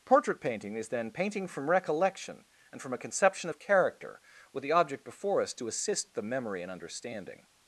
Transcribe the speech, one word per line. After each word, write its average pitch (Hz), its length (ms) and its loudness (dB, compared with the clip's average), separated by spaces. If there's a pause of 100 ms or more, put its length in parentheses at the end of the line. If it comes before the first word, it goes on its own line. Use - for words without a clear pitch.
Portrait 247 360 6
painting 104 340 -4
is, 110 140 -6
then, 113 220 -4
painting 190 360 -4
from 143 220 -4
recollection 175 760 0 (260)
and 123 100 -14
from 131 120 -6
a 120 40 -4
conception 180 520 2
of 156 120 -6
character, - 600 2 (320)
with 131 100 -6
the 139 80 -2
object 156 320 2
before 165 380 0
us 98 120 0
to 120 140 -6
assist - 460 -4
the 110 100 -4
memory 107 400 -4
and 92 80 -8
understanding. 90 760 -10 (200)